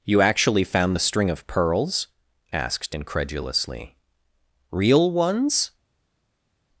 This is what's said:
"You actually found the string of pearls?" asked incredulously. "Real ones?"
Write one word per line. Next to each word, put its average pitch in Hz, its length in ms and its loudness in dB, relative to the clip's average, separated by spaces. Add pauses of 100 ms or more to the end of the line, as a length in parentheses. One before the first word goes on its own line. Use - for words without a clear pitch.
"You 101 180 4
actually 104 420 4
found 92 320 0
the 87 60 0
string 101 300 0
of 78 180 -6
pearls?" 95 600 0 (460)
asked 67 420 -6
incredulously. 71 1040 -6 (720)
"Real 131 400 4
ones?" 196 600 -2 (1080)